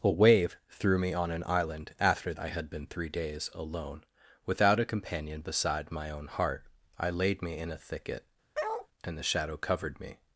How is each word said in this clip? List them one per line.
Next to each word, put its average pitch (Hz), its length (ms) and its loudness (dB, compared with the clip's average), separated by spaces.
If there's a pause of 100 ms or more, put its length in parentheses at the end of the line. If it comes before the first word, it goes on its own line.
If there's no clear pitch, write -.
A 107 60 6
wave 95 480 6 (100)
threw 95 300 2
me 92 160 0
on 85 160 0
an 82 160 -2
island, 78 540 -2
after 92 400 2
I - 80 -6
had 80 240 -4
been 76 160 -6
three 82 240 -6
days 76 420 -4
alone, 80 520 -6 (420)
without 104 340 6
a 117 60 0
companion 78 560 -4
beside 78 480 -2
my 76 180 -6
own 73 200 -8
heart. 78 360 -2 (340)
I 87 120 0
laid 92 320 0
me 82 160 -4
in 82 120 -4
a 78 60 -6
thicket, - 480 -8 (800)
and - 120 -4
the 73 60 -8
shadow 78 320 -2
covered 80 460 -2
me. 64 160 -12 (180)